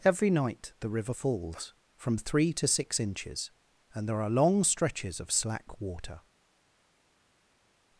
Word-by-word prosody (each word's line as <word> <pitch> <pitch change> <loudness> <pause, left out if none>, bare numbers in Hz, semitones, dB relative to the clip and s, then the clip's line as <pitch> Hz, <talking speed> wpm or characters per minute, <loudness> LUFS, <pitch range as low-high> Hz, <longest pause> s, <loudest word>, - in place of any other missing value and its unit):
Every 190 +2 +5
night 135 - -1
the 110 - -5
river 115 +2 -3
falls 110 - -4 0.2
from 115 -3 -2
three 150 +8 +2
to 145 - 0
six 140 -3 +3
inches, 100 -4 -5 0.4
and 110 0 -6
there 110 -1 -1
are 105 - -2
long 165 - +5
stretches 130 - +2
of - - -12
slack 110 +1 0
water. 90 -4 -10
115 Hz, 135 wpm, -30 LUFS, 105-150 Hz, 0.4 s, Every